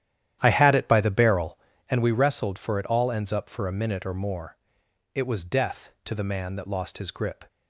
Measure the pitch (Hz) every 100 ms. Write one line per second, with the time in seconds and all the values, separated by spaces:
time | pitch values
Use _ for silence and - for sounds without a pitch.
0 | _ _ _ _ 120 - 143 135 - 110
1 | 104 98 117 92 80 - _ _ _ 123
2 | 117 113 143 - 104 95 - 101 - 117
3 | 123 110 101 104 - - 95 95 110 95
4 | 95 92 101 92 80 _ _ _ _ _
5 | _ 139 127 107 87 131 117 - - _
6 | - 104 98 98 92 98 95 98 90 -
7 | 95 - 104 - - _